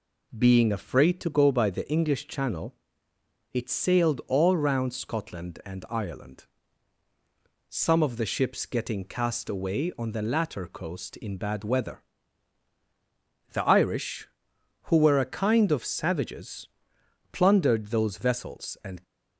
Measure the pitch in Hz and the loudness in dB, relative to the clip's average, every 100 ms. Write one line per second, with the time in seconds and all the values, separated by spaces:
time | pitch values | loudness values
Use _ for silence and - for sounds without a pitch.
0 | _ _ _ 110 123 120 113 98 - 131 | _ _ _ 2 6 6 4 0 0 4
1 | 165 180 165 147 143 127 107 92 - 156 | 4 2 0 4 4 4 0 0 -2 0
2 | 151 135 - - 135 82 107 _ _ _ | 0 -2 -4 -4 -2 -2 -6 _ _ _
3 | _ _ _ _ _ 127 - - - 180 | _ _ _ _ _ -6 -4 -4 2 4
4 | 165 139 - 131 170 180 147 135 127 - | 4 0 -2 2 2 2 2 0 -2 -6
5 | - 110 - 87 87 82 98 95 - 117 | -6 -6 -6 -8 -8 -10 -10 -10 -6 -4
6 | 98 - 71 - _ _ _ _ _ _ | -4 -8 -14 -20 _ _ _ _ _ _
7 | _ _ _ _ _ _ _ - - 165 | _ _ _ _ _ _ _ -4 0 2
8 | 151 113 110 - 127 - - 120 - 101 | 2 0 -4 0 -2 -2 -4 -4 -2 -6
9 | 92 - 120 - - 98 92 104 170 - | -6 -4 -4 -4 -6 -4 -2 -2 -4 -4
10 | 113 107 107 143 165 - 87 - 85 90 | -6 -2 -2 -2 -4 -6 -10 -8 -10 -8
11 | - - 110 95 104 104 104 127 110 - | -12 -10 -8 -4 -4 -4 -2 -2 -2 -12
12 | _ _ _ _ _ _ _ _ _ _ | _ _ _ _ _ _ _ _ _ _
13 | _ _ _ _ _ 107 98 196 110 113 | _ _ _ _ _ -4 2 4 2 -2
14 | - - - _ _ _ _ _ - 165 | -6 -12 -16 _ _ _ _ _ 0 4
15 | 151 143 127 - 202 226 202 135 - - | 6 4 0 -2 2 4 4 0 -2 -4
16 | 160 170 123 67 104 - - _ _ _ | -2 -2 -4 -8 -12 -16 -18 _ _ _
17 | _ _ _ - 185 202 143 113 104 110 | _ _ _ 2 4 6 4 2 2 0
18 | 110 98 123 120 - - - - 98 92 | 0 0 -2 -2 -6 -10 -14 -12 -12 -12
19 | _ _ _ | _ _ _